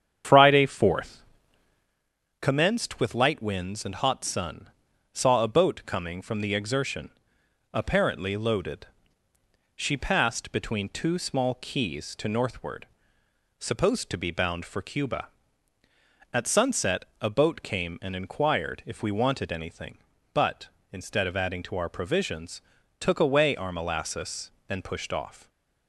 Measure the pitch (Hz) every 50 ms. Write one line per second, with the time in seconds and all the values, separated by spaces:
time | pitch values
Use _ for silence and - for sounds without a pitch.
0 | _ _ _ _ - - 139 139 139 143 139 143 139 131 - - 117 95 78 -
1 | - - - - - - _ _ _ _ _ _ _ _ _ _ _ _ _ _
2 | _ _ _ _ _ _ _ _ - - 135 143 160 190 233 233 - - - -
3 | 135 117 - 117 127 147 160 - 113 107 98 92 90 92 101 110 - 98 98 -
4 | - 135 123 - - - - 107 90 80 - - - - _ _ _ _ _ _
5 | _ _ _ - - 131 127 113 113 110 110 160 190 160 113 - - - - 95
6 | 87 85 87 92 - - 113 104 104 101 101 104 104 107 127 139 135 - - -
7 | - - _ _ _ _ _ _ _ _ _ _ _ _ - 110 - - - 196
8 | 190 135 71 65 90 98 101 104 110 117 113 98 80 78 71 - - - _ _
9 | _ _ _ _ _ _ _ _ _ _ _ _ _ _ _ - - - 147 127
10 | - - 196 175 131 117 - - - - - 110 - - 117 104 101 101 - -
11 | - 165 170 180 - - - 135 127 127 123 - - - - 143 120 85 71 76
12 | - - - - - 110 104 117 123 123 - - - 73 - - - _ _ _
13 | _ _ _ _ _ _ _ _ _ _ _ _ - - 120 - - 202 254 -
14 | - _ - 90 87 87 85 - 92 87 87 87 85 - - 101 - - - 143
15 | 143 123 - - - - _ _ _ _ _ _ _ _ _ _ _ _ _ _
16 | _ _ _ _ - _ - 123 117 - - 202 240 277 - - - 98 92 -
17 | - _ _ _ - 110 104 - 147 165 - - - - 113 95 87 85 85 -
18 | - 95 92 92 92 - - - 147 151 143 101 80 67 64 - - - - -
19 | - 107 101 104 120 135 135 - 127 82 85 80 80 85 - - 82 78 - _
20 | _ _ _ _ _ _ _ 147 131 87 - _ - - _ _ _ _ - 92
21 | - - - 110 95 92 87 98 92 92 92 90 87 - 104 90 85 85 - -
22 | 90 87 147 190 190 - 92 78 82 - - - _ _ _ _ _ _ _ _
23 | - - 180 - 170 135 131 143 156 147 131 - 95 92 90 85 82 85 80 80
24 | 78 - - 85 80 - - - - - _ _ _ - 98 95 - - 92 85
25 | - - 92 78 60 - - - - _ _ _ _ _ _ _ _